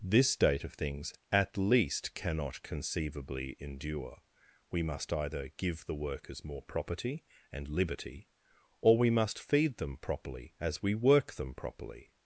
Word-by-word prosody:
This 115 +8 +6
state 70 - +4
of - - -8
things 70 0 -4 0.2
at 100 +1 +3
least 100 - +3
cannot 80 -5 -3
conceivably 70 -4 -4
endure. 70 0 -7 0.5
We 85 - 0
must 80 -3 -3
either 75 -3 -3
give 85 -3 -3
the - - -4
workers 75 -2 -6
more 70 -3 -8
property 125 - -4 0.3
and 70 0 -7
liberty, 85 +4 -3 0.5
or 115 0 +9
we 120 0 +5
must 110 -2 +2
feed 145 -3 +2
them 70 -2 -5
properly 65 -3 -7
as - - -2
we 100 +1 +2
work 135 +5 +6
them 65 - -6
properly. - - -11
80 Hz, 145 wpm, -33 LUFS, 70-110 Hz, 0.5 s, or